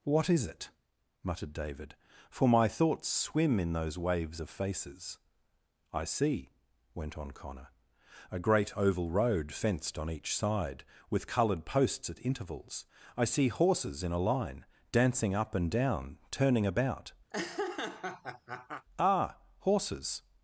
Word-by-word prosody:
"What 155 +4 +3
is 155 - +4
it?" - - -11 0.5
muttered 75 - -5
David. 75 -1 -8 0.4
"For 130 - +4
my 115 -1 +7
thoughts 160 +9 +1
swim 155 -8 +3
in 85 -2 -1
those 80 0 -3
waves 85 -2 -1
of 80 - -7
faces." 95 -1 -5 0.7
"I - - -2
see," - - 0 0.4
went 75 0 -7
on 70 -2 -9
Connor, 65 +1 -13 0.6
"a 90 - -4
great 105 +2 +4
oval 95 -4 +2
road 95 - +1
fenced 80 -10 -1
on 80 +1 -4
each 75 -2 -2
side, 100 -10 -1 0.2
with - - -1
colored 100 -9 +2
posts 135 +7 +1
at - - -13
intervals. 125 -6 -5 0.3
I 120 - +4
see 130 +3 +3
horses 165 - +2
in 85 -1 -2
a 85 - 0
line, 90 - -1 0.3
dancing 120 -4 +4
up 110 +1 -1
and 85 -3 +1
down, 110 - 0
turning 125 -6 +4
about" 125 +7 -1 1.9
"Ah, - - +3 0.2
horses!" 200 +1 0
100 Hz, 135 wpm, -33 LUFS, 80-125 Hz, 1.9 s, my